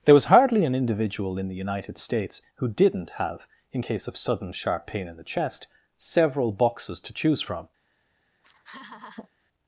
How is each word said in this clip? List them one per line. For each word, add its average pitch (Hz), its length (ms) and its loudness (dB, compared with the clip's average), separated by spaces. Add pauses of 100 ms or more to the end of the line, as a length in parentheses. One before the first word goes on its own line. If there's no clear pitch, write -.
There 147 100 12
was 143 100 6
hardly 226 400 6
an 127 80 0
individual 107 640 -2
in 95 100 -4
the 92 80 -8
United 98 420 -6
States - 440 -4 (140)
who 127 120 -4
didn't 104 440 0
have, - 360 -8 (240)
in 127 120 -4
case 110 260 -4
of - 100 -8
sudden 101 360 -2
sharp - 340 -4
pain 95 200 -6
in 85 100 -14
the 82 60 -18
chest, - 440 -6 (300)
several 139 560 0
boxes 98 480 -2
to - 120 -14
choose 156 280 0
from. 82 260 -8 (2000)